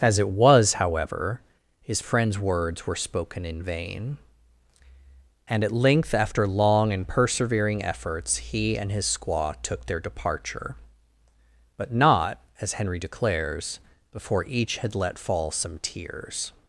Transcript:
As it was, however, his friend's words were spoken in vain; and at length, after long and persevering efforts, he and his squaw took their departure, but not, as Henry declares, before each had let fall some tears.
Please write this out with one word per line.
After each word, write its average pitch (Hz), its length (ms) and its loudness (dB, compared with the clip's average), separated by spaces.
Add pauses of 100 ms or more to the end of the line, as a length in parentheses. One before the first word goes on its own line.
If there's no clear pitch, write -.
As 110 160 4
it 101 120 2
was, 110 440 8
however, 87 680 -2 (400)
his - 180 -4
friend's 113 380 2
words 85 480 -2
were 87 100 -2
spoken - 480 -6
in 82 180 -6
vain; 92 540 -6 (1300)
and 110 160 0
at 107 100 0
length, 135 420 4
after 107 340 2
long 104 460 4
and 95 120 -4
persevering 107 760 0
efforts, 85 540 -4
he 110 400 -2
and 101 120 -4
his 101 160 -2
squaw 78 560 -2
took - 240 -6
their 85 140 -2
departure, - 760 -6 (1000)
but 120 160 -6
not, 117 480 4 (220)
as 104 120 -4
Henry 92 240 -2
declares, 80 840 -2 (320)
before 92 340 -2
each 120 320 -2
had 104 180 -4
let 92 220 -2
fall 80 340 -2
some 82 280 -6
tears. - 720 -10 (160)